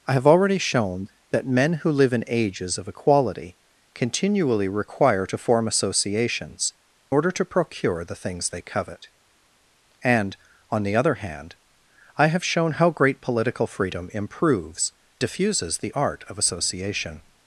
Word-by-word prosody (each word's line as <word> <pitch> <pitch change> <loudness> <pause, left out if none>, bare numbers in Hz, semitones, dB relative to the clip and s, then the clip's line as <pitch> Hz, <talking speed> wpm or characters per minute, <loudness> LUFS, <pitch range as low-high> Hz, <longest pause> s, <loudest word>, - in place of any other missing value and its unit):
I 130 - +1
have 135 +1 +3
already 190 +5 +7
shown 100 - -1 0.2
that - - -1
men 130 +5 +3
who 165 +1 0
live 135 -3 +4
in 115 -3 0
ages 95 -6 -2
of - - -11
equality 115 - +1 0.4
continually 130 - 0
require 95 -1 +1
to - - -5
form 115 -2 +2
associations 110 +2 0 0.4
order 150 +7 +2
to 185 +2 -2
procure 165 - -2
the 95 +3 -11
things 90 -4 -4
they - - -10
covet; - - -7 1.0
and, 115 -7 +2 0.3
on 110 -2 -1
the 100 +2 -1
other 140 +5 +3
hand, 85 -6 -12 0.6
I 145 - +6
have 175 +3 0
shown 165 -2 +1
how 170 +4 +4
great 135 -3 +2
political 115 -1 -1
freedom 90 -4 -5
improves 105 - -1 0.3
diffuses 185 - -1
the - - -7
art - - -2
of - - -14
association. 90 -5 -1
115 Hz, 145 wpm, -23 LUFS, 95-150 Hz, 1.0 s, already